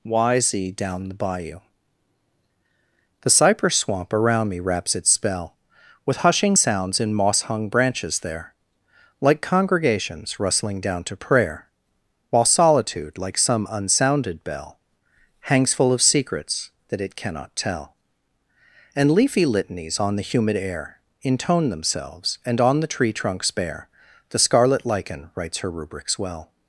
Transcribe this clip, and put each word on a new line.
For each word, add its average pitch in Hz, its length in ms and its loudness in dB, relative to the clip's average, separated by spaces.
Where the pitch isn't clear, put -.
Y 113 360 2
Z 98 320 -2
Down 95 380 -6
the 95 40 -12
Bayou 90 460 -6
THE - 80 -2
cypress 180 460 4
swamp 92 380 -2
around 113 360 2
me 90 100 -6
wraps 90 360 -2
its - 160 0
spell, 92 460 -2
With 135 100 0
hushing 190 400 2
sounds 95 460 0
in 107 160 0
moss 101 280 2
hung 110 260 -4
branches 120 500 0
there, 82 340 -8
Like 147 200 4
congregations 160 960 0
rustling 98 420 -2
down 90 240 -4
to 98 120 -10
prayer, 98 520 0
While 117 160 4
Solitude, 127 720 4
like 92 220 -6
some 110 320 0
unsounded 107 720 0
bell, 71 340 -10
Hangs 131 340 2
full 127 220 2
of 123 80 0
secrets - 680 -2
that 101 100 -6
it 98 160 -6
cannot 78 400 -10
tell, 82 400 -6
And 143 160 4
leafy 214 320 4
litanies 92 560 -2
on 101 160 0
the 101 60 -2
humid 107 340 0
air 90 420 -6
Intone 147 480 0
themselves, 78 760 -6
and 120 140 0
on 135 220 4
the 160 60 -2
tree 113 260 -2
trunks 95 360 -4
bare 80 380 -6
The 117 80 -2
scarlet 131 460 4
lichen 90 500 -4
writes 85 240 -8
her 95 120 -6
rubrics 78 480 -8
well. 87 320 -10